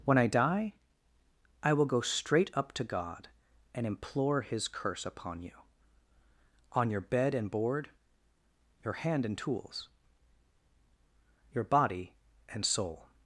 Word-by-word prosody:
When 135 -1 +6
I 120 -2 +8
die 180 - +3 0.9
I 150 - +5
will 150 0 +6
go 125 -3 +2
straight 155 +8 +3
up 140 - -1
to 130 - -2
God 85 -7 -6 0.5
and 120 - -3
implore 140 +6 0
his 115 -3 -2
curse - - -5
upon 85 -1 -9
you, 90 - -12 1.2
on 120 -2 +3
your 100 -2 -1
bed 130 +8 +2
and 110 -6 -2
board, 120 +7 -1 0.9
your - - -3
hand 155 -6 0
and 105 -3 -3
tools, - - -5 1.6
your 120 - 0
body 95 -11 +2 0.3
and - - -3
soul. - - 0
125 Hz, 130 wpm, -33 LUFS, 105-140 Hz, 1.6 s, I